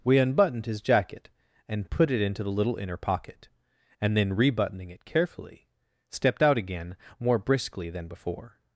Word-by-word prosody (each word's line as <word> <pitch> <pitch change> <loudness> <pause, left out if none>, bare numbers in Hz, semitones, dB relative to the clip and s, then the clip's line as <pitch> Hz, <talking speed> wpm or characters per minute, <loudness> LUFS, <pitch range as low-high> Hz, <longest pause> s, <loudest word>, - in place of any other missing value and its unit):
We 130 +2 +6
unbuttoned 130 - +3
his 110 -3 -5
jacket - - +1 0.4
and 105 -4 -6
put 165 -4 +3
it 120 -4 +1
into 100 +1 -1
the 100 - -4
little 105 +4 0
inner 90 -3 -6
pocket, - - -5 0.5
and 105 +1 +1
then 100 -2 +2
rebuttoning 105 -6 +1
it 90 - -19
carefully, 165 - -3 0.4
stepped - - 0
out 145 -3 +7
again 90 -3 -6 0.2
more 120 0 +3
briskly 105 -6 -1
than 85 -1 -9
before. 85 - -10
105 Hz, 165 wpm, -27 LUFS, 95-125 Hz, 0.5 s, out